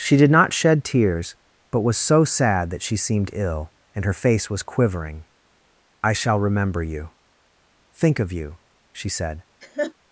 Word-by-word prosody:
She 145 - +4
did 145 +1 +7
not 160 +1 +6
shed 160 -3 +3
tears, 95 - 0 0.3
but - - -1
was 120 -2 +2
so 155 +7 +5
sad 105 - +1
that 90 - -9
she 110 - -3
seemed 100 -1 -1
ill, 80 -6 -5 0.2
and 100 - -6
her 100 -1 -2
face 115 -6 +1
was 100 -2 -4
quivering. 80 - -3 0.8
"I 110 - +3
shall 105 0 +1
remember 100 -3 -1
you... 80 0 -9 0.8
think 155 -4 +1
of 110 -7 -3
you," 80 -2 -10 0.3
she - - -9
said. 80 +1 -5
100 Hz, 160 wpm, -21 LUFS, 85-120 Hz, 0.8 s, did